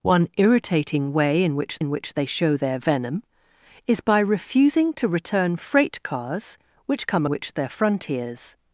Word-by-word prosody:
One 175 -2 +3
irritating 165 -10 +2
way 150 +3 +3
in 160 -6 0
which 145 +3 -4
in 155 -3 -3
which 145 - -5
they 145 -2 -1
show 150 +2 +1
their 130 -1 -2
venom 145 - -2 0.6
is 235 -2 +2
by 210 -1 +4
refusing 275 - +3
to 240 - 0
return 175 0 0
freight 280 - +1
cars 140 - -6 0.3
which 280 0 -2
come 175 -6 0
which 145 - -4
their 140 -4 -4
frontiers. 140 - -3
170 Hz, 160 wpm, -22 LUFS, 145-210 Hz, 0.6 s, by